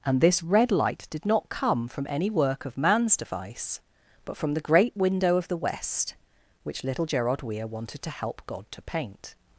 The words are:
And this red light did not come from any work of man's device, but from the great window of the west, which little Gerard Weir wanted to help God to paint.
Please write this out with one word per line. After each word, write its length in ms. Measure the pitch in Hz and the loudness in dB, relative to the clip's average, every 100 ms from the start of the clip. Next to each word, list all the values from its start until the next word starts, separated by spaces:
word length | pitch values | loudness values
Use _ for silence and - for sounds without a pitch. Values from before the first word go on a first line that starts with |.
And 140 | 139 131 | 2 4
this 220 | 165 - | 6 4
red 300 | 165 202 240 | 2 4 4
light 360 | 185 107 - - | 4 2 -2 -8
did 160 | 156 | -6
not 240 | 202 214 - | 0 0 0
come 380 | - 262 135 117 | -2 0 0 -2
from 200 | - 139 | -6 -4
any 200 | 143 196 | -2 0
work 360 | 208 135 135 | 2 2 0
of 120 | 127 135 | -6 0
man's 380 | 156 220 233 | 2 4 2
device, 640 | - - 92 92 113 - - _ _ _ _ | 0 -2 -6 -6 -10 -10 -10 _ _ _ _
but 120 | - - | -12 -4
from 160 | 147 | -2
the 80 | 147 | -2
great 360 | - 160 233 208 | 4 6 6 2
window 400 | 190 190 180 180 | 0 4 4 2
of 120 | 175 | 0
the 100 | 170 | -2
west, 580 | 165 - - - - - _ _ _ _ | -2 -4 -8 -6 -6 -8 _ _ _ _
which 200 | 151 - | -10 -6
little 220 | 131 131 165 | -4 -2 -2
Gerard 360 | 135 120 135 | 0 0 -2
Weir 260 | 120 107 110 | -4 -6 -6
wanted 340 | 110 113 - | -8 -10 -8
to 60 | - | -10
help 320 | 139 113 - - | -6 -6 -6 -10
God 200 | 92 101 | -10 -10
to 100 | - | -14
paint. 540 | - 165 117 101 - - _ | -8 -6 -6 -10 -18 -20 _